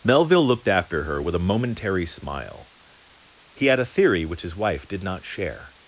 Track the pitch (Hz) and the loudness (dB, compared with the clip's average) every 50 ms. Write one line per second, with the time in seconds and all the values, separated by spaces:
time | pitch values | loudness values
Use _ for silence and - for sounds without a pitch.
0 | - 107 131 147 170 156 180 175 151 123 123 117 - 110 98 92 82 - 85 76 | 4 4 4 4 6 6 4 4 4 4 2 2 2 2 2 2 0 0 -4 -4
1 | 71 78 73 71 71 85 82 87 87 92 101 117 120 120 113 - 110 101 95 92 | -2 -2 -4 -2 -2 -2 -2 0 0 0 0 0 -2 -4 -6 -4 -4 -2 -2 -2
2 | 87 - - - - 71 71 69 57 50 50 - - - - - - - - - | -2 -4 -6 -8 -8 -8 -8 -8 -10 -12 -16 -18 -20 -20 -20 -20 -20 -20 -20 -20
3 | - - - - - - - - - - - - 135 135 131 127 123 123 - - | -20 -20 -20 -20 -20 -20 -20 -20 -20 -20 -6 0 2 2 4 2 0 0 2 4
4 | 196 156 101 85 80 78 82 - - 87 82 98 107 104 82 71 - - 101 95 | 4 4 4 2 0 -2 -4 -6 -8 -8 -6 -2 -2 -2 -2 -4 -6 -8 -8 -6
5 | 92 95 92 85 - - - - 98 76 - - - - - - - | -4 -6 -8 -8 -10 -12 -8 -6 -6 -6 -6 -10 -18 -20 -20 -20 -20